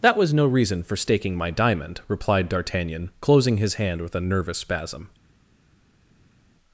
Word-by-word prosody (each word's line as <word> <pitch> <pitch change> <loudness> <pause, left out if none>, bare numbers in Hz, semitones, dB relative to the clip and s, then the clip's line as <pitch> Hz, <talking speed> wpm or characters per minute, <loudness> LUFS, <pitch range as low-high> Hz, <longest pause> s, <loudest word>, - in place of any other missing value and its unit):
"That 235 -1 +6
was 185 -7 +3
no 150 -1 +5
reason 115 -9 +2
for 90 +4 -6
staking 100 -2 0
my 85 -1 -3
diamond!" 80 - 0
replied 95 -4 0
D'Artagnan, 85 -1 -4
closing 130 -5 +5
his 100 -2 0
hand 95 -6 -3
with 85 +1 -9
a 90 - -2
nervous 90 -1 -2
spasm. - - -5
95 Hz, 150 wpm, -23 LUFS, 85-120 Hz, -, That